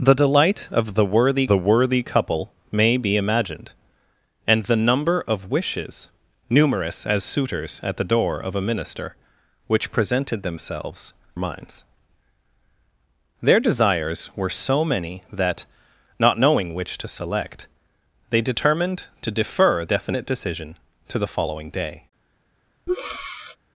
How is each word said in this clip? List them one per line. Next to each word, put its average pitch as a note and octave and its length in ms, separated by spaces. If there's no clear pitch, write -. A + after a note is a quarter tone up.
The C3+ 120
delight C#3+ 560
of A2 240
the G#2+ 100
worthy B2+ 420
the G2+ 100
worthy A#2+ 440
couple - 520
may A2+ 240
be G#2 220
imagined, G#2 540
and A2 160
the A#2 120
number C#3 520
of G2 220
wishes, - 580
numerous A#2 580
as G#2 200
suitors E2+ 580
at G2 140
the F#2+ 80
door F#2 340
of F#2 160
a G2 60
minister, F#2 540
which - 240
presented A#2+ 520
themselves E2 680
minds. - 480
Their F3 200
desires G2 760
were F#2 140
so C#3+ 340
many F#2 380
that, F#2 320
not A2 180
knowing A2+ 360
which F2 240
to - 100
select, - 600
they A#2 120
determined D#3+ 640
to A2 100
defer G#2+ 540
definite G2 420
decision E2 520
to - 80
the G2+ 100
following D#2 420
day. E2 360